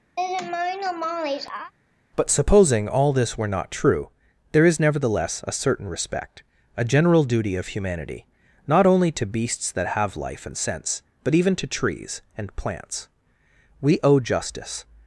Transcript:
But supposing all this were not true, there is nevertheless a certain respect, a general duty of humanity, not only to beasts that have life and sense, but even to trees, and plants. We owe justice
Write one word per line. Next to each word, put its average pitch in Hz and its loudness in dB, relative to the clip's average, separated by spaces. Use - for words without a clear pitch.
But - -2
supposing 139 4
all 139 2
this 127 0
were 107 -2
not 95 -2
true, 82 0
there 156 6
is 170 4
nevertheless 127 0
a 95 -6
certain - -2
respect, - -8
a - -2
general 156 6
duty 110 0
of 92 -6
humanity, 85 -8
not 175 4
only 185 4
to - -4
beasts 113 -4
that 90 -2
have 104 -2
life 69 -10
and 71 -12
sense, - -6
but 131 0
even 180 2
to - -8
trees, - -6
and 107 -10
plants. - -8
We 143 2
owe 139 6
justice - -6